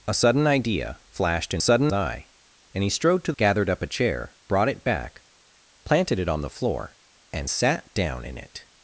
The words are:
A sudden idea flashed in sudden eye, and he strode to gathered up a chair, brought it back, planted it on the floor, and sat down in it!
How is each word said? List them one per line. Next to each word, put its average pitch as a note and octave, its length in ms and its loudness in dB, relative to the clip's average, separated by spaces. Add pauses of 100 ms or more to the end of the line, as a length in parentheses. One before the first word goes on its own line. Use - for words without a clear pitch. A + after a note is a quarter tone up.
A - 60 -2
sudden C3 340 4
idea A#2 520 0 (100)
flashed E2+ 440 -2
in F2 80 -2
sudden B2+ 340 4
eye, G2+ 360 -4 (460)
and F#2+ 80 0
he G2 80 2
strode F3 340 2
to - 140 -4
gathered G2+ 320 2
up F2+ 120 -2
a E2+ 60 -4
chair, C#2 480 -2 (120)
brought G2+ 220 2
it - 140 -8
back, D2+ 380 -4 (640)
planted D3+ 360 2
it E2+ 100 0
on D#2 120 -2
the C#2+ 80 -6
floor, C#2+ 460 -6 (360)
and D2 180 -6
sat - 460 -2
down C2+ 300 -2
in B1 140 -10
it! - 280 -18 (180)